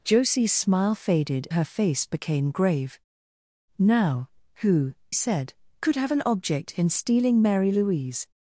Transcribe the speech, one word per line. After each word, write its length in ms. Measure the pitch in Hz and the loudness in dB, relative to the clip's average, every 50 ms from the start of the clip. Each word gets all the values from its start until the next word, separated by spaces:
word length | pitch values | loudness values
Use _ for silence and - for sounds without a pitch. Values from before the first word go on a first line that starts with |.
| _ | _
Josie's 480 | - 214 233 262 - - 262 233 208 | 2 2 2 2 2 0 0 0 0
smile 440 | - - - 196 190 185 190 208 220 | 0 -2 0 0 0 2 2 0 -2
faded 520 | - - - 175 160 147 - 139 131 131 - | -2 0 0 0 0 0 0 -4 -4 -4 -2
her 120 | 165 170 156 | -2 -2 -2
face 420 | - - - 214 180 139 - - | -2 -2 -2 0 0 0 -2 -4
became 440 | _ - 156 - - 156 143 139 143 | _ -6 -6 -4 -2 -2 0 0 -2
grave. 500 | 139 - 190 190 165 139 135 131 - _ _ _ _ _ _ _ _ _ _ _ _ _ _ _ _ - | 0 0 0 0 0 0 -4 -8 -10 _ _ _ _ _ _ _ _ _ _ _ _ _ _ _ _ 0
"Now, 500 | 190 208 233 233 208 156 131 123 131 _ _ - _ _ _ | 2 4 4 4 2 0 0 -2 -6 _ _ -20 _ _ _
who," 380 | - - 208 180 156 139 131 - _ _ _ | -2 0 2 2 2 2 -2 -6 _ _ _
said, 420 | - - - 247 208 143 131 - _ _ - - _ _ | -8 -6 -4 -2 -2 -2 -4 -8 _ _ -20 -20 _ _
"could 160 | - 311 302 | -4 -2 -2
have 140 | 269 262 277 | -2 -2 -2
an 120 | 302 285 - | -2 -2 0
object 520 | 240 233 185 - - 160 139 - - - - | 0 -2 -2 -2 -2 -4 -2 -4 -8 -2 0
in 100 | 175 175 | 0 0
stealing 520 | - - - - 233 247 247 254 240 226 | 0 -2 -2 0 0 2 2 4 4 4
Mary 320 | 214 214 202 196 190 196 | 4 4 2 2 2 2
Louise? 540 | 196 202 202 202 185 147 131 127 123 - - _ _ _ _ _ | 2 2 2 2 0 -2 -2 -6 -8 -10 -12 _ _ _ _ _